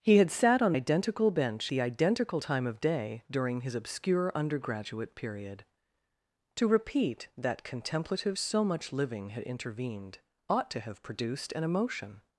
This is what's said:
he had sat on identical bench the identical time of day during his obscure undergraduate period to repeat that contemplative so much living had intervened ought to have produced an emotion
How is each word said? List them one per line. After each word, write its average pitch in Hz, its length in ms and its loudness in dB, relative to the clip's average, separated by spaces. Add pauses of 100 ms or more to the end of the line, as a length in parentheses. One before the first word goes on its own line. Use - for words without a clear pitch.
he 208 140 10
had 190 140 8
sat 247 320 4
on 190 100 4
identical 170 580 2
bench 127 420 0
the 131 140 0
identical 160 580 2
time 127 300 0
of 110 120 -6
day 117 480 -2
during 123 340 -2
his 127 120 -6
obscure 180 580 0
undergraduate 120 840 -4
period 101 480 -8 (920)
to 233 140 2
repeat 220 680 2
that 123 280 -4
contemplative 165 760 -4
so 214 280 0
much 180 300 0
living 117 380 -4
had 113 140 -8
intervened 113 760 -8 (320)
ought 233 220 0
to 123 80 -6
have 107 220 -10
produced 120 520 -6
an 160 100 -2
emotion 165 560 -4 (180)